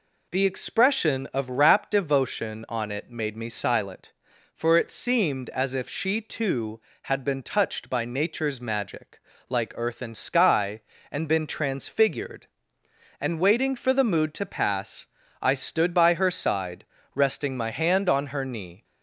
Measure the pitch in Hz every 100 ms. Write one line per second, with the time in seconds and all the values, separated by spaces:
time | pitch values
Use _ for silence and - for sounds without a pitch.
0 | _ _ _ 190 190 190 - - 262 -
1 | 156 135 135 135 127 127 151 202 - 208
2 | 156 143 127 - 110 110 110 113 107 104
3 | - 120 110 110 113 - 139 117 98 92
4 | - _ _ _ _ _ 165 165 - -
5 | 240 254 170 131 123 - 135 131 123 -
6 | 190 214 - - 220 131 110 113 _ _
7 | - 139 131 135 - 208 190 - - 123
8 | 117 123 160 - 151 131 120 107 104 -
9 | - - _ _ _ 123 113 - 120 -
10 | 117 113 - 170 180 113 101 107 _ _
11 | _ 147 151 160 156 - 143 135 - -
12 | 220 127 98 - - _ _ _ _ _
13 | _ _ 151 165 190 226 269 262 254 262
14 | 240 165 156 - 196 - 110 98 98 -
15 | - _ _ _ 123 135 - - 175 175
16 | 170 165 185 - 127 101 90 90 - _
17 | _ 135 139 - 139 131 113 113 165 190
18 | 185 139 143 143 135 120 90 90 _ _